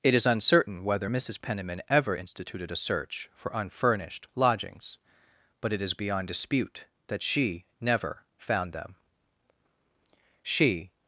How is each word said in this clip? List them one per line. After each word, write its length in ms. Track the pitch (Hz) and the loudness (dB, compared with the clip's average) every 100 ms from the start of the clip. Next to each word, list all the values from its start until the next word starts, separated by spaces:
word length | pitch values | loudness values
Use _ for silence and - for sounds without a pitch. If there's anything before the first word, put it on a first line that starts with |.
It 120 | - | 6
is 100 | 123 | 4
uncertain 580 | 127 113 - 170 - 90 | 4 2 6 4 4 -4
whether 280 | 98 101 101 | -2 0 0
Missus 280 | 123 - 110 | -2 -2 -4
Penniman 440 | - 101 92 90 - | -4 -6 -4 -8 2
ever 260 | 143 123 | 2 2
instituted 560 | 90 90 - 92 92 87 | -4 -6 -10 -8 -8 -6
a 60 | 90 | -4
search 520 | - 90 69 - - | 0 -2 -2 -12 -14
for 180 | _ - | _ -6
unfurnished 760 | 110 95 - 123 107 80 - - | -4 -6 0 2 2 -4 -12 -10
lodgings, 640 | - 127 107 - - - - _ _ _ _ _ _ | 2 4 4 -4 -12 -14 -14 _ _ _ _ _ _
but 140 | 113 | -2
it 80 | 104 | 0
is 120 | 98 | -2
beyond 360 | - 101 98 92 | -2 -2 -2 -2
dispute 560 | 90 - 139 107 - - _ - | -6 0 0 0 -6 -20 _ -8
that 140 | 101 | -4
she 420 | - 147 120 87 _ _ | -2 0 0 -2 _ _
never 420 | 117 117 76 - _ _ | 0 0 0 -8 _ _
found 340 | - 104 90 | 0 0 0
them. 240 | 82 - 95 _ _ _ _ _ _ _ _ _ _ _ _ _ _ | -8 -10 -16 _ _ _ _ _ _ _ _ _ _ _ _ _ _
She 500 | - - 147 87 92 _ | -4 4 4 4 -6 _